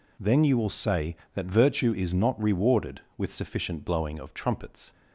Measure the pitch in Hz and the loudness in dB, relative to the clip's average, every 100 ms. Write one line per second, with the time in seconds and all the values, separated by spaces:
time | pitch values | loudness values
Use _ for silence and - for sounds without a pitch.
0 | _ _ 101 135 156 123 107 - - 90 | _ _ 2 4 4 2 0 0 0 0
1 | 78 - - - 90 101 131 - 120 101 | -2 -8 -10 -8 0 4 4 4 0 0
2 | 90 90 113 113 107 90 110 117 71 69 | 0 2 0 0 0 2 2 2 0 -12
3 | _ - 98 - - 101 - 82 73 82 | _ -8 -4 -4 -4 -4 -4 -6 -2 -2
4 | 78 76 67 - 135 113 - - - _ | -2 -6 -10 -6 -4 -4 -8 -12 -14 _
5 | _ | _